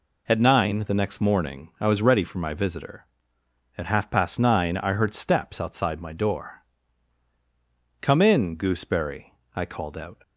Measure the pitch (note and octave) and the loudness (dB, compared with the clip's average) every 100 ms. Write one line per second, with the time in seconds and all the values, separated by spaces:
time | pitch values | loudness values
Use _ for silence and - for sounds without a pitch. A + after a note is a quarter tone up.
0 | _ _ - A2+ B2 C3+ G#2 G#2 G#2 G2+ | _ _ -2 4 6 6 2 -2 0 0
1 | G2 - G2+ G2+ D2 C2+ E2 _ G#2+ G#2 | 0 0 2 2 0 -8 -16 _ 0 4
2 | A2+ A#2+ E2+ F#2+ D#2 D#2 G2 E2 - - | 4 4 0 -4 -6 -2 -4 -4 -12 -18
3 | _ _ _ _ _ _ _ - F#2+ G#2+ | _ _ _ _ _ _ _ -12 -2 -2
4 | - G#2+ F2 - B2 G#2+ F2 F#2 G2 G2 | 0 -2 -2 0 2 2 2 -2 -2 0
5 | A2 - - E3 - - F#2 - E2+ D#2 | -2 -2 -2 -2 -2 -8 -8 -4 -4 -4
6 | F2 E2+ G#2+ E2 - - _ _ _ _ | -10 -4 -4 -4 -10 -18 _ _ _ _
7 | _ _ _ _ _ _ _ _ _ _ | _ _ _ _ _ _ _ _ _ _
8 | - C#3+ G#3 F#3 F2+ D#2+ F#2+ F2 - F2 | 2 4 6 4 0 -2 -2 -2 -2 -2
9 | D2 C#2 - _ _ - F2 - D2+ D#2 | -2 -8 -16 _ _ -8 -8 -8 -10 -10
10 | D#2+ - _ | -14 -16 _